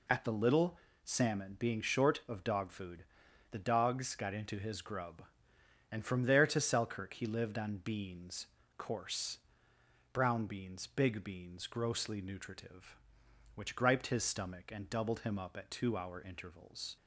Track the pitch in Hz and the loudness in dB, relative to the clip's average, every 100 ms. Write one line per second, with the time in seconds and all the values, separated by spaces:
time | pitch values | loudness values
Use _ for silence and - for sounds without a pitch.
0 | - 127 - 110 117 151 175 - - _ | 2 2 2 2 6 6 4 -2 -20 _
1 | - - 120 101 98 98 117 110 - - | -6 2 2 2 -6 -2 0 0 0 4
2 | 139 - - 107 113 101 95 - 90 85 | 4 4 -6 -6 0 0 -2 -8 -12 -12
3 | - _ - - _ 107 92 117 120 127 | -18 _ -20 -20 _ -6 2 4 4 2
4 | 127 - 101 104 104 104 107 98 - 98 | -4 -4 -4 -4 -4 -6 -4 -6 -6 -6
5 | 85 82 95 _ _ _ _ _ _ 113 | -6 -12 -20 _ _ _ _ _ _ -8
6 | - 123 123 135 151 156 - 123 113 - | 0 2 8 8 8 4 4 2 2 -4
7 | 95 - 117 113 113 107 107 101 101 107 | -10 -4 -2 0 -2 -2 -2 -2 -2 -4
8 | 98 87 87 - - _ _ - - 110 | -4 -8 -10 -10 -12 _ _ -12 -6 -6
9 | 98 - - - _ _ _ _ _ _ | -4 -6 -6 -8 _ _ _ _ _ _
10 | _ - 127 117 107 101 95 92 - - | _ 4 6 4 0 -4 -8 -10 -6 2
11 | 135 107 101 92 87 90 - 117 117 117 | 2 2 -6 -8 -10 -10 -8 -2 0 0
12 | - 104 95 98 - 95 90 90 - - | -2 -4 -4 -8 -10 -12 -14 -18 -20 -20
13 | - - - - - - 104 - 123 131 | -20 -20 -20 -20 -16 -8 -8 4 6 6
14 | - 120 - - 92 90 - 107 95 117 | 2 0 0 -2 -6 -8 -10 -10 -4 -2
15 | 110 113 117 101 90 101 - - 123 101 | 0 0 0 -2 -4 -10 -12 -2 0 0
16 | 90 90 92 87 90 85 - - - - | -4 -8 -10 -12 -14 -16 -18 -12 -12 -12